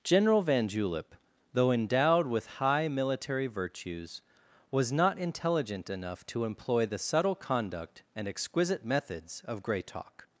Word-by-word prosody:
General 210 Hz, +4 st, +6 dB
van 135 Hz, -, +3 dB
Julep, 100 Hz, -6 st, -3 dB, 0.4 s
though 125 Hz, 0 st, +5 dB
endowed 130 Hz, +8 st, +4 dB
with 115 Hz, -3 st, -1 dB
high 140 Hz, +4 st, +3 dB
military 135 Hz, -1 st, -1 dB
virtues, 90 Hz, -5 st, -7 dB, 0.5 s
was 135 Hz, -2 st, +2 dB
not 180 Hz, +7 st, +4 dB
intelligent 165 Hz, -, -2 dB
enough 90 Hz, -2 st, -7 dB
to 115 Hz, -1 st, -2 dB
employ 115 Hz, +2 st, 0 dB
the 105 Hz, -1 st, -5 dB
subtle 170 Hz, -, +2 dB
conduct 100 Hz, -, -4 dB
and 105 Hz, -2 st, -6 dB
exquisite 175 Hz, -, -1 dB
methods 90 Hz, -, -3 dB
of 115 Hz, -3 st, -7 dB
Greatauk. -, -, -6 dB
125 Hz, 135 wpm, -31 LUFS, 100-155 Hz, 0.5 s, General